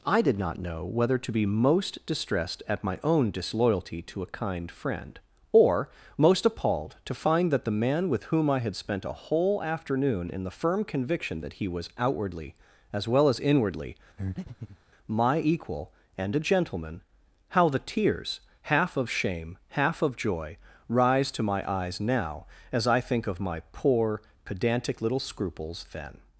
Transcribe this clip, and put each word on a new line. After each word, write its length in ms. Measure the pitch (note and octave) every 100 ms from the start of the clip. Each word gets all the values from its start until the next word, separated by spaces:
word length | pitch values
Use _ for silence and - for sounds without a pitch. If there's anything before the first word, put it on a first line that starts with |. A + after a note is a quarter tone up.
I 180 | - G#3
did 160 | F3 G2+
not 180 | F2+ -
know 260 | F2 E2
whether 360 | E2+ A2+ A#2+ C3
to 120 | -
be 140 | A2
most 580 | G2+ G#2 C3 F3 G3 - -
distressed 560 | - - G2 D#2+ - -
at 160 | G#2
my 160 | G2 F#2
own 260 | D3+ E3 A2+
disloyalty 720 | F#2 F2 G#2+ A#2+ F#2+ - E2
to 200 | - G2+
a 100 | F2+
kind 380 | - G#2+ F2+ E2+
friend, 480 | - C#3+ G2+ - - _ _ _
or 400 | A3+ C#3 F2+ C3+ - - -
most 260 | D#3 F#3
appalled 520 | A3+ - A2+ E2 D#2 -
to 80 | -
find 380 | C3 D#3 D#3+ F3+
that 140 | C#3
the 120 | - G#2+
man 320 | A#2+ D3+ F#3
with 140 | A2+
whom 240 | - D#3+ D3+
I 100 | C3+
had 160 | A#2
spent 300 | F#2 - G2
a 80 | -
whole 480 | - - D#3 F#3 G3+
afternoon 720 | D#3+ D#3+ - C3 C#3 G2+ F2
in 120 | F#2+
the 140 | F#2
firm 300 | - E3 G3
conviction 560 | G#3 C#3 B2+ E3+ - E2
that 140 | D2
he 120 | - G2+
was 220 | E2+ E2+ -
outwardly, 580 | B2 F2+ G2 E2+ D2 - - _ _
as 160 | G#2 G2
well 180 | C3 D3
as 140 | A#2+
inwardly, 560 | C#3 C#3+ G#2 D2+ C2+ - - - F#2+ F#2 F#3 A#2+ A2 G2 _ _ -
my 320 | A2 A#2+ D#3
equal 560 | D3+ E3 - D2+ - _ _ -
and 180 | F#2+ C3+
a 80 |
gentleman 560 | D#3 F#3 D#3+ F2 D#2+ E2+ _ _ _ _ _
(how 200 | F3+ E3+
the 100 | C3+
tears, 640 | - - G3 F2 - - _ _
half 340 | - D3+ F3 C#3+
of 120 | A#2
shame, 480 | - A2 E2+ E2 F2 _
half 320 | - C#3+ E3
of 160 | D#3 A#2+
joy, 400 | A2 E2+ D#2 - - - -
rise 420 | A#2 B2 C3+ C3+
to 120 | -
my 260 | G#2+ G2 -
eyes 320 | F#2+ F2+ -
now 440 | G#2 B2+ D#2+ D2+ - - -
as 120 | B2 A#2+
I 140 | A#2+
think 280 | - A#2+ A2
of 120 | F2
my 220 | F#2+ E2 -
poor, 500 | - C#3+ A#2+ A2 G#2+ - _
pedantic 560 | - G2 A#2+ A#2 - -
little 200 | A2+ C3
scruples 680 | - - F#2+ - D#2+ E2+ -
then!) 260 | D#2+ D2 - -